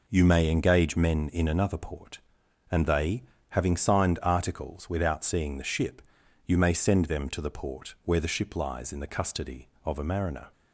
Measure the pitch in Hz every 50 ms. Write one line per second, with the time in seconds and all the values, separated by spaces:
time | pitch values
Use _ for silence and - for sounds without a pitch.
0 | _ _ - 92 90 90 87 85 82 80 80 80 - 90 90 90 85 78 - 87
1 | 85 82 80 78 76 71 - 85 82 78 78 87 101 98 - 85 - - 82 76
2 | - - - - _ _ _ _ _ _ _ _ _ _ 92 85 78 78 76 73
3 | 76 82 101 123 - _ _ _ _ _ - 98 87 92 87 - - - 104 98
4 | 95 90 85 - - 87 87 87 - - - - 71 69 - - - - 90 82
5 | 85 80 78 76 - - - 87 78 73 69 65 67 - - - 127 - - -
6 | - _ _ _ _ _ _ _ _ - 90 87 90 87 85 - - - 98 95
7 | 85 73 80 71 71 69 - - 73 73 - - - 69 65 65 - - - _
8 | _ - 85 85 76 82 - - 107 - - 82 73 69 64 62 62 - 71 71
9 | 71 - - - 85 - - - 76 67 65 64 - _ _ _ _ 80 73 71
10 | 71 80 92 101 98 87 71 58 - - _ _ _ _